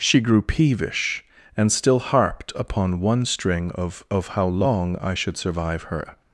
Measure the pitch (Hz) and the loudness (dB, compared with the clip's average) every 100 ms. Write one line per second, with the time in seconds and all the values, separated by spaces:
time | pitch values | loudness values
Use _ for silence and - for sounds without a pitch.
0 | - 139 117 110 - - 156 107 80 - | 4 2 6 4 4 2 2 2 -2 -4
1 | - - _ - - - 107 - 135 127 | -4 -6 _ -20 -10 0 2 2 2 2
2 | - 135 101 - - - - 107 92 87 | 2 2 2 -2 -12 -8 -4 0 0 0
3 | 98 120 123 - 95 87 87 90 87 - | 2 2 0 -2 0 0 -2 -4 -6 -8
4 | - 101 - - 92 90 131 104 87 90 | -4 -4 -2 -2 0 2 2 2 0 -2
5 | 95 90 - 85 95 85 82 82 - 80 | -4 -4 -4 -4 -4 -2 -2 -4 -6 -8
6 | - - _ | -8 -16 _